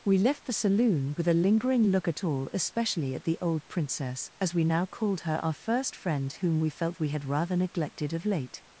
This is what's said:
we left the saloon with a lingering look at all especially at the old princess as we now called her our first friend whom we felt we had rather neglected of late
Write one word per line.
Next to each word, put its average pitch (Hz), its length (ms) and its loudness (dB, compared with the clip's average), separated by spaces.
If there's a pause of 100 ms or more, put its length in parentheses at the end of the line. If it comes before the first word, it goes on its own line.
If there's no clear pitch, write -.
we 196 140 4
left 226 280 2
the 247 80 -4
saloon 196 600 2
with 165 120 0
a 170 60 4
lingering 220 520 4
look 190 220 2
at 165 160 -2
all 139 300 0
especially 175 600 -2
at - 100 -6
the 165 160 0
old 165 280 -2
princess 135 640 -4 (100)
as 180 100 0
we 170 120 2
now 165 240 2
called 202 340 -2
her 160 220 -2
our 160 100 0
first 247 420 -4
friend 139 380 -4
whom 165 260 0
we 160 120 0
felt 165 280 -4
we 151 100 0
had 143 140 -4
rather 156 320 -2
neglected 170 560 -2
of 170 140 -4
late 165 380 -4 (160)